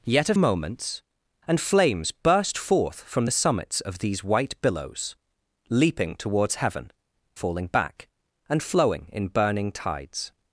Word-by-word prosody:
Yet 145 - +3
a - - +3
moments, 95 - 0 0.4
and 165 0 +2
flames 95 - +3
burst 190 +4 +3
forth 195 - 0
from 125 -3 -1
the 120 - 0
summits - - +2
of 95 -2 -9
these 100 -4 -3
white 110 +7 +1
billows, - - -2 0.5
leaping 150 +8 +2
towards 105 -1 0
heaven, - - -4 0.4
falling 90 0 -4
back 90 - -1 0.4
and - - +1
flowing 70 - +1
in 100 -3 -4
burning 105 0 +1
tides. 70 -7 -6
105 Hz, 135 wpm, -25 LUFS, 95-150 Hz, 0.5 s, Yet